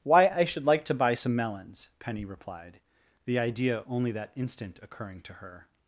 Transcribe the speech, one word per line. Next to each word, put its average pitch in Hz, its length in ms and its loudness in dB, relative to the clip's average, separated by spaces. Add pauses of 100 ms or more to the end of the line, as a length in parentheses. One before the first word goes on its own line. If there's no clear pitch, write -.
"Why, 175 240 8
I 175 180 2
should 160 200 -6
like 151 200 4
to - 80 -2
buy 123 220 2
some 120 220 0
melons," 107 540 -6 (100)
Penny 107 260 -8
replied, 90 560 -14 (440)
the 123 140 0
idea 120 480 0
only 123 240 0
that 107 240 -8
instant 120 480 -6
occurring 98 400 -12
to - 120 -16
her. 90 340 -18 (180)